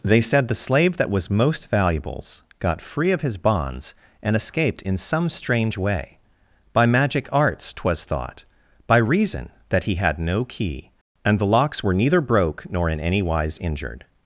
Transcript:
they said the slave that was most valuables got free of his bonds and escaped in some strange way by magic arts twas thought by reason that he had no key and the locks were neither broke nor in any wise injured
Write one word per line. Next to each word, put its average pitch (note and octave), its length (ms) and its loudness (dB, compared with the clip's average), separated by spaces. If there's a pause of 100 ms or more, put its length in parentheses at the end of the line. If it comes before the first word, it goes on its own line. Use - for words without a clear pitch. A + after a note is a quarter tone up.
they G#2+ 180 4
said C3+ 260 2
the A2+ 80 -2
slave D#3+ 420 2
that B2+ 140 0
was G2 180 -2
most B2 400 0
valuables E2+ 760 -2 (160)
got E2+ 220 -2
free E3+ 300 -2
of F3+ 100 -2
his A#2 160 -4
bonds C#2+ 560 -2 (300)
and G#2 120 2
escaped - 460 -2
in F#3+ 160 -2
some E3 320 -2
strange A2+ 480 -2
way F#2+ 400 -4 (560)
by A#2 120 4
magic B2+ 460 2
arts C#3 420 0
twas - 300 -2
thought - 420 -6 (420)
by A#2 100 6
reason A#2+ 520 0 (200)
that F#2 140 2
he G2+ 120 -2
had E2 220 0
no F2+ 280 -2
key D#2+ 460 -8 (320)
and G#2 140 4
the G2+ 80 0
locks A#2+ 380 2
were G2 100 2
neither C#3 280 4
broke G2+ 480 0
nor F2 200 0
in D#2 100 -2
any F2 220 0
wise D#2+ 380 -2
injured D2+ 460 -6 (200)